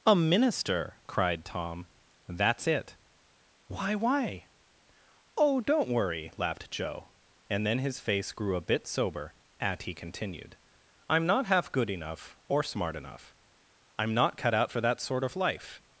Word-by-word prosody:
"A 215 Hz, -2 st, +10 dB
minister!" 190 Hz, +8 st, +3 dB
cried 85 Hz, -3 st, 0 dB
Tom. 85 Hz, 0 st, -6 dB, 0.4 s
"That's 90 Hz, -, +2 dB
it." -, -, 0 dB, 0.7 s
"Why 210 Hz, -, -2 dB
why" 245 Hz, +6 st, 0 dB, 0.9 s
"Oh, 285 Hz, -4 st, +5 dB
don't 295 Hz, -, +2 dB
worry!" 85 Hz, -10 st, -1 dB
laughed -, -, -3 dB
Joe, -, -, -5 dB, 0.4 s
and 105 Hz, +1 st, 0 dB
then 115 Hz, +4 st, +2 dB
his 135 Hz, 0 st, -2 dB
face 100 Hz, -6 st, 0 dB
grew 100 Hz, -4 st, -2 dB
a 90 Hz, -, -2 dB
bit -, -, 0 dB
sober -, -, -2 dB, 0.3 s
at -, -, -1 dB
he 90 Hz, -, -5 dB
continued: 85 Hz, +1 st, -9 dB, 0.5 s
"I'm 165 Hz, +1 st, +4 dB
not 200 Hz, +9 st, +4 dB
half 190 Hz, -4 st, +3 dB
good 125 Hz, -5 st, +1 dB
enough 80 Hz, -4 st, -8 dB
or -, -, +2 dB
smart -, -, -3 dB
enough. -, -, -13 dB, 0.6 s
I'm 110 Hz, +1 st, +1 dB
not 125 Hz, -, +4 dB
cut 120 Hz, -2 st, +2 dB
out 110 Hz, -, +3 dB
for 120 Hz, -, -2 dB
that 120 Hz, +1 st, +2 dB
sort 130 Hz, -1 st, -1 dB
of 130 Hz, -, -2 dB
life. 185 Hz, -1 st, -2 dB
120 Hz, 155 wpm, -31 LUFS, -, 0.9 s, A